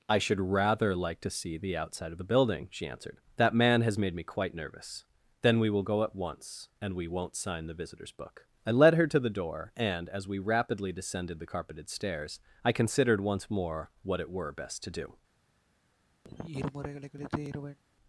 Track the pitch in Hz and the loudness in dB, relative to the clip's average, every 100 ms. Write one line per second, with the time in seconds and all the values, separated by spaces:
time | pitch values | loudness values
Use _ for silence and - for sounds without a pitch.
0 | - 107 - 101 92 98 104 110 107 90 | 2 2 4 0 2 4 4 4 2 0
1 | 87 82 98 - 87 80 98 82 78 - | -2 -4 -6 -6 -6 -6 -4 -4 -4 -8
2 | 82 85 92 120 123 80 - - 73 62 | -10 -8 2 4 4 2 -6 -8 -8 -8
3 | - - _ - 113 117 120 120 117 107 | -12 -16 _ 2 4 6 6 6 4 2
4 | 98 85 82 - 92 82 78 80 - - | 0 -2 -6 -4 -4 -4 -10 -10 -14 -14
5 | _ _ _ _ 120 113 110 104 95 104 | _ _ _ _ 4 6 4 2 2 0
6 | 107 95 87 71 - - - _ 104 90 | 0 -2 -6 -6 -14 -16 -16 _ -6 -4
7 | 85 90 90 - 101 85 80 82 85 - | -4 -4 -4 -6 -6 -6 -6 -8 -10 -10
8 | - - - - _ _ - 120 156 165 | -16 -12 -14 -14 _ _ 0 8 8 8
9 | 160 151 120 98 85 78 80 - 110 87 | 4 2 2 -2 -4 -6 -10 -2 -2 0
10 | 85 98 95 98 95 113 120 107 95 87 | -4 -8 -4 -4 2 2 2 -2 -4 -4
11 | - 90 87 82 82 90 80 78 71 - | -6 -6 -6 -8 -6 -8 -8 -12 -12 -6
12 | 101 80 76 - _ - 120 117 113 - | -4 -4 -6 -12 _ 0 0 4 2 4
13 | 123 107 101 101 - 101 85 80 78 _ | 4 4 4 -2 -2 -2 -2 -4 -8 _
14 | 95 87 80 92 76 71 73 - - 85 | -4 -4 -4 -6 -6 -8 -10 -10 -8 -8
15 | 69 - _ _ _ _ _ _ _ _ | -10 -14 _ _ _ _ _ _ _ _
16 | _ _ - - 165 139 139 139 143 143 | _ _ -18 -12 -8 -4 -4 -4 -8 -10
17 | 139 147 143 156 147 143 143 139 _ _ | -14 -12 -6 -4 -4 -8 -10 -14 _ _